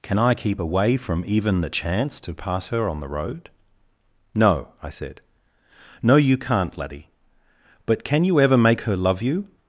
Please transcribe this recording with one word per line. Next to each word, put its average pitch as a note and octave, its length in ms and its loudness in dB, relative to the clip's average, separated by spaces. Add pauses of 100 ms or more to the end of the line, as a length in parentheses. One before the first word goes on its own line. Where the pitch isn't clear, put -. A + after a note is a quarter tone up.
Can G2+ 160 -4
I A#2+ 160 2
keep G2+ 260 -4
away F#2+ 380 0
from F2 320 -4
even G2+ 340 0
the D#2 80 -4
chance G#2 520 -4
to E2+ 120 -10
pass F#2 360 -6
her A#2 180 -2
on D#2 140 -6
the C#2+ 80 -10
road?" F2 400 -8 (840)
"No," G2+ 360 2 (120)
I D#2 80 -10
said. C#2+ 320 -12 (800)
"No, A#2 140 4
you C3+ 220 4
can't, G#2 400 -2
Laddie. C#2+ 320 -12 (760)
But - 180 0
can D3+ 200 0
you F3+ 160 4
ever C3+ 180 6
make A2+ 240 4
her G#2 140 -2
love F#2 260 0
you?" D#3 280 -4 (180)